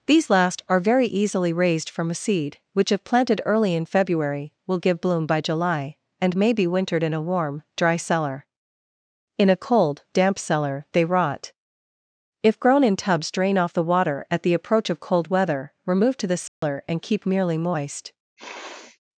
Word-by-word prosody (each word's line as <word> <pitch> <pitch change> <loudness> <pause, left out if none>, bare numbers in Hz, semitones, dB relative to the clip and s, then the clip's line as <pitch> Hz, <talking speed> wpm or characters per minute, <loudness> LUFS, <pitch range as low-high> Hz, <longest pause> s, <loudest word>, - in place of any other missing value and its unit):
These 305 0 +5
last 185 -3 +3
are 185 0 +3
very 235 +6 +3
easily 190 -3 -1
raised 170 -3 0
from 170 -1 -4
a 170 - -4
seed, 165 -8 -2 0.2
which, 195 0 +1
if 200 -2 0
planted 245 -3 +2
early 205 -3 +2
in 165 0 -2
February, 155 -6 -1 0.2
will 185 -1 -1
give 175 -1 0
bloom 175 -3 0
by 155 0 +1
July, 155 -3 -2 0.2
and 185 -1 0
may 210 +5 +3
be 200 -6 +1
wintered 180 -2 -1
in 160 -1 0
a 160 - -3
warm, 155 -3 -3
dry 170 -1 +3
cellar. 150 -5 -3 0.9
In 205 -2 +5
a 190 - +6
cold, 185 - +1
damp 190 +1 +3
cellar 145 -3 -2
they 170 -2 +4
rot. 180 - -1 0.9
If 220 -1 +4
grown 265 +3 +5
in 215 -6 +4
tubs 175 -5 -1
drain 190 +1 0
off 175 -2 0
the 175 - 0
water 175 -4 0
at 170 -1 -1
the 180 - +2
approach 220 +6 0
of 170 -4 -4
cold 170 -3 -1
weather, 160 -7 -1
remove 210 +8 +2
to 205 - -3
the 180 -1 0
cellar 150 -3 -6
and 165 0 -3
keep 210 0 -3
merely 190 -3 0
moist. 160 -4 -5
180 Hz, 180 wpm, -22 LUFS, 160-195 Hz, 0.9 s, a